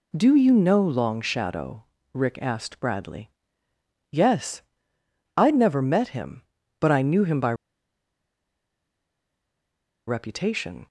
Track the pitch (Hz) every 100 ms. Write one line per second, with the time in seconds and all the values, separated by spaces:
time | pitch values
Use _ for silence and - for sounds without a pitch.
0 | _ 156 233 285 262 240 175 202 190 123
1 | 117 110 - 123 95 82 67 110 _ _
2 | _ 131 131 - 131 113 - - 127 98
3 | 87 73 110 _ _ _ _ _ _ _
4 | _ 147 226 185 - - _ _ _ _
5 | _ _ _ - 247 302 226 139 131 175
6 | 247 123 71 - _ _ _ _ 156 143
7 | 135 180 185 147 123 117 _ _ _ _
8 | _ _ _ _ _ _ _ _ _ _
9 | _ _ _ _ _ _ _ _ _ _
10 | - 117 107 - 196 220 - 87 -